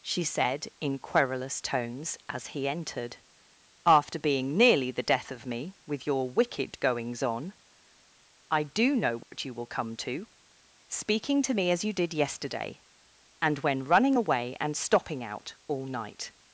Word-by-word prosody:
she 180 - -1
said 145 -2 0
in 140 -3 -2
querulous 130 0 0
tones 125 +6 -3
as 120 - -6
he 140 -2 -4
entered, 140 -5 -5 0.7
"after 150 +2 +7
being 140 -1 0
nearly 175 - +7
the 125 - -3
death - - +1
of 130 -1 -11
me 130 +10 -6
with 145 -3 -6
your 135 -3 0
wicked 140 - -1
goings 120 -1 -1
on! 135 - -2 1.0
I 155 -1 +3
do 225 - +2
know 120 - +1
what 115 - -9
you 130 - -8
will 120 0 -7
come 115 -1 -5
to, 155 - -5 0.6
speaking 250 +7 +1
to 265 0 +1
me 185 -5 +2
as 175 +1 +1
you 215 0 -1
did 175 -3 -1
yesterday, 150 -3 -3 0.6
and 150 -3 +2
when 140 -2 0
running 260 - +6
away 130 - +1
and 150 0 -2
stopping 155 - +1
out 105 -2 -9
all 135 -3 -3
night." 120 -5 -7
140 Hz, 160 wpm, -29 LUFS, 125-175 Hz, 1.0 s, after